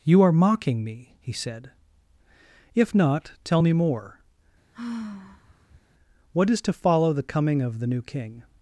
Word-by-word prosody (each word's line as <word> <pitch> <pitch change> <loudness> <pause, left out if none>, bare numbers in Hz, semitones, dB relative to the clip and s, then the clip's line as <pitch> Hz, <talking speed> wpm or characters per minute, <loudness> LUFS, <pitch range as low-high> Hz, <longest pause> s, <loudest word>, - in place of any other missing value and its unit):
"You 180 +5 +7
are 185 - +7
mocking 165 - +2
me," 115 +3 -13
he 125 - -9
said. 120 +2 -9 1.0
"If 235 -2 +2
not, 155 -6 +2
tell 165 -1 +2
me 165 0 +4
more. 145 -12 -2 2.1
What 185 +6 +2
is 230 -3 +2
to 200 - -1
follow 165 -3 +2
the 140 -2 -3
coming 150 +1 -1
of 120 -3 -5
the 120 - -5
new 125 0 -2
king?" 120 -2 -11
150 Hz, 145 wpm, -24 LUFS, 120-175 Hz, 2.1 s, You